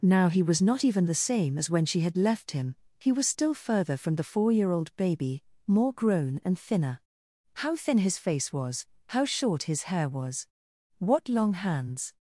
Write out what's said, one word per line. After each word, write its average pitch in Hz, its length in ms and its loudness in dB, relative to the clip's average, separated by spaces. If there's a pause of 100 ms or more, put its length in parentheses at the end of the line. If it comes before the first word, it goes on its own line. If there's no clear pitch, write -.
Now 185 260 6
he 185 120 2
was 165 220 2
not 247 220 2
even 196 240 2
the 165 80 0
same 160 420 -2
as 156 120 -4
when 165 160 2
she 165 160 -2
had 170 160 -2
left 214 340 0
him; 131 260 -6 (240)
he 262 100 2
was 262 160 0
still 302 260 -2
further 190 440 -2
from 160 180 -2
the 160 80 -2
four 214 280 0
year 208 200 2
old 170 240 -2
baby, 147 480 -2 (240)
more 226 260 4
grown 165 520 0
and 185 120 0
thinner. 143 440 -2 (540)
How 311 200 -2
thin 294 220 0
his 190 200 2
face 147 360 -2
was, 127 340 -6 (200)
how 269 180 0
short 214 380 -2
his 151 200 -4
hair 170 240 -2
was! 131 400 -6 (520)
What 240 280 0
long 220 260 2
hands! 147 600 -4 (200)